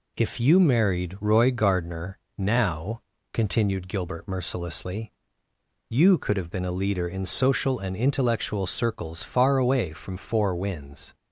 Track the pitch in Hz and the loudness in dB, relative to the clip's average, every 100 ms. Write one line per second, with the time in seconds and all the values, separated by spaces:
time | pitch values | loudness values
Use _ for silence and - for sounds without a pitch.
0 | _ - 113 - 120 180 170 120 107 90 | _ -2 -2 2 4 6 6 4 2 0
1 | 87 95 104 110 123 117 104 92 85 85 | -2 -2 4 4 4 2 2 2 -2 -6
2 | 87 - _ - 98 123 101 82 87 113 | -6 -10 _ -4 0 2 0 -2 -6 -8
3 | _ _ _ - 110 - 104 95 90 98 | _ _ _ -2 0 2 2 0 -4 -6
4 | 87 82 - 95 - 90 85 - 92 98 | -4 -6 -4 -6 -4 -6 -4 -6 -4 -6
5 | 113 _ _ _ _ _ _ _ _ 117 | -8 _ _ _ _ _ _ _ _ 4
6 | 185 190 - 98 85 95 92 90 98 92 | 4 4 2 -2 -2 -4 -2 -2 0 0
7 | 87 95 95 - 131 131 135 123 95 92 | -2 -2 -4 0 2 2 -2 -2 -4 0
8 | 131 143 123 117 - 104 92 - 117 - | 0 2 0 0 -2 -2 -2 0 -2 -2
9 | 82 82 - 123 131 135 127 135 85 78 | -8 -8 -4 2 2 2 2 0 -2 -6
10 | - 92 - 113 101 87 98 80 69 69 | -8 -8 -2 0 2 0 -2 -4 -8 -14
11 | - _ _ | -16 _ _